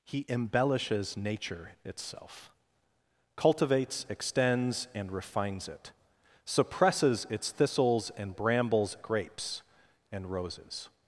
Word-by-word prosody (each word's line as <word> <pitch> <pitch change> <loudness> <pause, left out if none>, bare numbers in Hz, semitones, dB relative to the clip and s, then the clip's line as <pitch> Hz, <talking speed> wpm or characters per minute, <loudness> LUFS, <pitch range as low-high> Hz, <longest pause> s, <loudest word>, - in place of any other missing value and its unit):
He 140 0 -5
embellishes 120 -3 +1
Nature 100 -5 -6
itself; - - -11 0.8
cultivates, 135 -4 +3
extends, 125 -1 +1
and 100 -2 -6
refines 95 0 -4
it; - - -14 0.5
suppresses 165 - +3
its 110 0 -2
thistles 120 -4 +3
and 100 -3 -8
brambles, 115 -2 +2
grapes 105 -7 -4 0.5
and 95 -1 -9
roses. 90 -2 -7
115 Hz, 90 wpm, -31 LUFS, 100-130 Hz, 0.8 s, cultivates